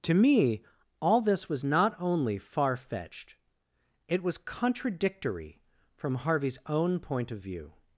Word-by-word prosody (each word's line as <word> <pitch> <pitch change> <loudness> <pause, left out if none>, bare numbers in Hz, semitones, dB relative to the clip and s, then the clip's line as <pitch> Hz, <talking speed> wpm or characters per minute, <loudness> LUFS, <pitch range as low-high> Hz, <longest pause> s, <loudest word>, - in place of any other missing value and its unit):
To 165 - +3
me 190 - +6 0.4
all 230 +3 +5
this 205 -6 +1
was 145 -5 -2
not 180 +10 +4
only 165 - 0
far 135 +4 -1
fetched, 130 0 -10 0.7
it 180 +3 0
was 180 -2 -1
contradictory 195 - -3 0.3
from 140 -3 -3
Harvey's 135 -1 0
own 165 +4 +1
point 125 -6 -4
of 110 - -7
view. 90 -6 -11
155 Hz, 135 wpm, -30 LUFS, 125-185 Hz, 0.7 s, me